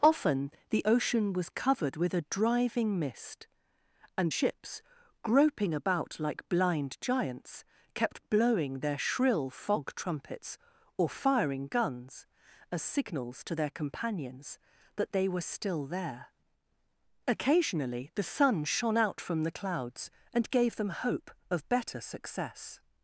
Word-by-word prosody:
Often 150 - +5 0.2
the 215 - +4
ocean 225 -2 +4
was 180 -2 -1
covered 245 - +1
with 175 +3 +1
a 170 -4 0
driving 230 -1 +2
mist, 145 -7 -5 0.7
and 175 -4 +2
ships, - - -1 0.4
groping 235 - +5
about 165 +3 -1
like 150 -1 -3
blind 175 -7 +2
giants, 195 - -2 0.3
kept - - 0
blowing 210 - +3
their 145 0 -1
shrill 230 - +2
fog 155 +2 -2
trumpets, 155 -6 -4 0.4
or - - +2
firing 175 - +2
guns, 135 - -2 0.4
as - - 0
signals 145 - -1
to 165 - -4
their 150 -2 0
companions 145 - -5 0.4
that - - -1
they 190 0 +2
were 180 -2 0
still 165 -9 -1
there. 185 +4 -5 1.0
Occasionally 155 - +2
the 200 -4 +1
sun 250 - +4
shone 225 +8 +2
out 220 -4 +3
from 165 -3 -1
the 160 +1 -2
clouds, 165 -11 -3 0.2
and 235 -2 +1
gave 240 -3 +4
them 210 -2 -1
hope 245 +8 -2 0.2
of 175 -5 -1
better 245 -1 0
success. - - -5
180 Hz, 130 wpm, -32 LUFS, 145-230 Hz, 1.0 s, Often